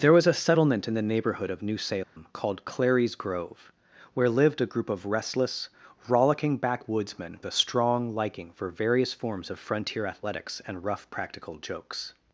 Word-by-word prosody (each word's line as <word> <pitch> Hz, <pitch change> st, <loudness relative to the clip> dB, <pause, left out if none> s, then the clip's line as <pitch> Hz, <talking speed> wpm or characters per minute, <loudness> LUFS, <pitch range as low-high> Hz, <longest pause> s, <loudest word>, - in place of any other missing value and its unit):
There 150 Hz, +2 st, +9 dB
was 170 Hz, 0 st, +9 dB
a 170 Hz, -, +7 dB
settlement 155 Hz, -12 st, +4 dB
in 115 Hz, -, -1 dB
the 110 Hz, -1 st, 0 dB
neighborhood 110 Hz, -2 st, 0 dB
of 95 Hz, -, -7 dB
New 105 Hz, +1 st, -2 dB
Salem 90 Hz, -6 st, -5 dB
called -, -, -4 dB
Clary's 125 Hz, -2 st, +3 dB
Grove, 90 Hz, -4 st, -7 dB, 0.4 s
where 125 Hz, -1 st, +4 dB
lived 145 Hz, +5 st, +5 dB
a 125 Hz, -, +3 dB
group 115 Hz, -1 st, -4 dB
of 100 Hz, -1 st, -3 dB
restless, 110 Hz, +4 st, -1 dB, 0.4 s
rollicking 140 Hz, +4 st, +4 dB
backwoodsmen 110 Hz, -4 st, -3 dB
a -, -, -6 dB
strong 120 Hz, -1 st, +3 dB
liking 105 Hz, -6 st, -4 dB
for 95 Hz, +2 st, -6 dB
various 120 Hz, +7 st, +2 dB
forms 110 Hz, -8 st, -6 dB
of -, -, -7 dB
frontier -, -, -3 dB
athletics -, -, -6 dB
and 90 Hz, -2 st, -8 dB
rough 100 Hz, -1 st, -4 dB
practical -, -, -8 dB
jokes. -, -, -8 dB
115 Hz, 165 wpm, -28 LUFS, 105-130 Hz, 0.4 s, There